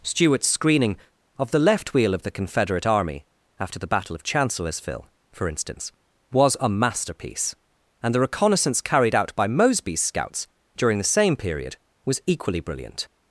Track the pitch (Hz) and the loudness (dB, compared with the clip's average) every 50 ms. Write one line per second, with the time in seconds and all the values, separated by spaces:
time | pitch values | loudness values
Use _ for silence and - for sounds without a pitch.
0 | - - - - 175 156 139 127 - - - - - 160 156 147 123 107 92 - | -8 -6 0 2 4 4 4 2 2 0 0 2 2 2 4 4 2 0 0 -4
1 | - _ _ _ _ _ _ - 135 123 - 151 151 202 220 196 - - - 135 | -10 _ _ _ _ _ _ -6 -4 0 2 4 4 4 2 2 -2 0 2 2
2 | 113 101 95 90 - - - - 98 92 - 120 104 90 95 90 - 110 110 104 | 2 2 0 -2 -4 -8 -6 -6 -8 -2 0 -2 0 0 -2 -2 2 2 2 2
3 | 95 82 69 71 - _ _ _ _ _ _ _ 98 90 - 82 - 90 110 98 | 0 -2 -6 -8 -14 _ _ _ _ _ _ _ -8 -8 -8 -10 -4 -2 -2 -2
4 | - - 85 80 - - - 151 139 117 - - 87 82 78 - - - 65 55 | -2 -4 -12 -8 -6 -2 0 0 0 0 -2 -4 -4 -6 -6 -6 -6 -8 -8 -8
5 | - _ _ _ _ _ _ - 95 85 78 - - - 65 - - - _ _ | -10 _ _ _ _ _ _ -4 -4 -4 -4 -6 -8 -8 -10 -10 -12 -14 _ _
6 | _ _ _ _ _ _ 123 127 139 139 - - 135 113 98 101 120 120 - - | _ _ _ _ _ _ 2 4 4 4 4 2 0 0 2 2 0 0 0 -4
7 | - - 85 - - 65 - - - - - _ _ _ _ _ _ _ _ _ | -8 -8 -10 -12 -12 -12 -6 -6 -6 -6 -6 _ _ _ _ _ _ _ _ _
8 | - 117 117 123 131 135 - - 202 214 202 180 - 156 120 - _ - 156 139 | -4 0 2 2 0 0 0 0 2 2 2 2 0 0 0 -2 _ 2 2 4
9 | 123 113 110 110 98 - - - 104 104 117 165 220 262 247 - _ 98 82 - | 4 4 4 2 0 0 -2 -2 0 0 2 2 4 4 2 0 _ -4 -4 -2
10 | - - - 82 60 - - - - _ _ _ _ _ _ - 127 117 107 101 | -4 -2 -2 -4 -6 -4 -6 -10 -10 _ _ _ _ _ _ 0 2 2 2 2
11 | 95 - - 208 208 196 147 - - 92 78 73 65 65 - _ _ _ _ _ | 0 0 2 4 4 2 2 0 -2 -4 -4 -4 -6 -10 -12 _ _ _ _ _
12 | _ 135 135 - _ - 180 - - - 90 85 82 - 73 65 62 - - - | _ -4 -4 -2 _ 0 -2 0 0 -2 -2 -2 -4 -6 -8 -8 -10 -10 -10 -10
13 | - - _ _ _ _ | -10 -10 _ _ _ _